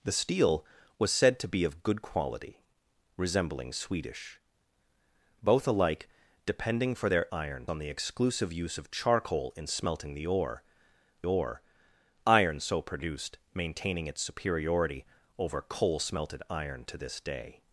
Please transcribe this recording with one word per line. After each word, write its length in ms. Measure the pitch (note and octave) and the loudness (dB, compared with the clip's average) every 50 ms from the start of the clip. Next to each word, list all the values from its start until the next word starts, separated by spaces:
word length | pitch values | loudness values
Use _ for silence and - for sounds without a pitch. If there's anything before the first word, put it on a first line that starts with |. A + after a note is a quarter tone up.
| _ | _
The 80 | - | 0
steel 540 | - - - - F3 F#3+ C#3+ F2 D#2+ D#2 - - - - - _ _ | -2 0 0 0 2 4 4 4 4 2 -2 -10 -20 -20 -20 _ _
was 140 | _ G#2+ G2 | _ 0 2
said 260 | - - C#3 B2+ B2+ - | 4 6 6 6 6 4
to 80 | - | -6
be 160 | F#2 - F#2 E2+ | -2 0 2 2
of 200 | D#2+ D2 E2 _ | 2 0 -2 _
good 180 | G#2+ G#2+ G#2+ | 0 0 0
quality, 580 | - - - F2 C#2+ C2+ A#1 - - - - _ _ _ _ _ _ _ _ _ _ _ _ | -2 -4 -2 -2 -2 -2 -4 -8 -10 -14 -16 _ _ _ _ _ _ _ _ _ _ _ _
resembling 560 | - F2+ F2+ E2+ G2 F2 D#2+ D2+ C2 B1+ B1+ - | -4 -2 2 2 2 2 2 -4 -6 -6 -6 -8
Swedish 640 | - - - G2 F2 - A1 - - - - - - _ _ _ _ _ _ _ _ _ _ _ _ _ _ _ _ _ _ _ _ - | -8 -6 -4 -4 -4 -4 -6 -10 -12 -14 -14 -16 -20 _ _ _ _ _ _ _ _ _ _ _ _ _ _ _ _ _ _ _ _ 4
both 240 | G2 A2+ C3+ - | 6 6 6 4
alike 400 | - A2+ G2 F#2 D#2+ D#2 - - _ _ _ _ _ _ _ _ | 2 4 4 4 2 2 -2 -8 _ _ _ _ _ _ _ _
depending 480 | - G2+ - - A2+ A2+ A#2 B2+ B2+ A#2+ | -4 -4 -2 -2 -2 0 0 0 -2 -2
for 160 | - - G2+ | 0 2 4
their 180 | F#2 E2+ E2+ - | 4 4 2 0
iron 340 | - E2 D2+ C#2+ C2+ C2 B1 | -4 -6 -4 -4 -6 -8 -6
on 120 | - E2 D#2 | -6 -6 -4
the 100 | D2+ D2 | -4 -6
exclusive 640 | C#2+ - - - - - B2 B2+ A#2 - A2 F2 E2 | -6 -6 -6 -6 0 2 2 2 2 0 -4 -2 -2
use 240 | E2+ E2+ E2+ - | -4 -4 -4 -6
of 140 | - D2+ - | -8 -10 -8
charcoal 640 | - - - B2 A#2+ A2+ - - F2 D2+ C2 C2 - | -10 -2 2 4 4 4 2 0 -2 -2 -2 -4 -8
in 80 | - D2+ | -8 -8
smelting 480 | D2 - - - F2 D#2+ D2 - D2 C#2+ | -6 -6 -2 0 0 -2 -2 -4 -8 -8
the 140 | D2 D2+ | -4 -2
ore 340 | E2+ F#2+ F#2+ E2 B1 A#1 - _ _ _ _ _ _ _ _ _ _ _ _ - | 0 2 2 0 0 -4 -10 _ _ _ _ _ _ _ _ _ _ _ _ -2
ore, 340 | F2 F#2+ F#2 D2 A#1 - - _ _ _ _ _ _ _ _ _ _ _ _ _ | 0 0 2 0 -2 -6 -10 _ _ _ _ _ _ _ _ _ _ _ _ _
iron 340 | A2+ A2+ A2 F#2+ E2+ D2+ C#2+ | 6 8 8 8 4 2 -2
so 200 | - - G2 E2 | -2 0 0 0
produced 560 | - - F2+ C#2+ D2 E2 D2+ C#2 - - - _ _ _ _ | 0 -2 -8 -4 -4 -4 -4 -6 -8 -12 -12 _ _ _ _
maintaining 520 | F2+ E2+ E2 E2 - - G2 F2+ E2+ D#2+ | -4 -4 -4 -6 -4 -4 -2 -2 -2 -4
its 160 | D2 - - | -6 -6 -6
superiority 840 | - - - - - G2 E2+ D#2+ D2+ D#2+ E2+ F2 E2 D2+ C#2 C2+ - - - _ _ _ _ - | -8 -8 -8 -4 -2 0 0 0 2 2 2 2 2 0 -2 -8 -12 -16 -20 _ _ _ _ -4
over 220 | F#2 D#2+ D2 C#2 - _ | -4 -2 -2 -6 -6 _
coal 320 | - - A2 F#2 D#2+ D2 | -2 2 2 2 2 0
smelted 420 | - - F#2 D#2+ D#2 - - C#2+ - - | -2 -2 -2 -4 -4 -4 -6 -12 -8 -6
iron 340 | F2 D#2+ D2+ C#2+ C2+ B1 B1 | -6 -4 -4 -6 -8 -8 -10
to 100 | - - | -12 -10
this 240 | C#2+ - - - - | -10 -10 -10 -10 -8
day. 400 | _ D2+ C#2 B1+ A1+ A1+ - - _ _ | _ -6 -6 -6 -8 -12 -16 -20 _ _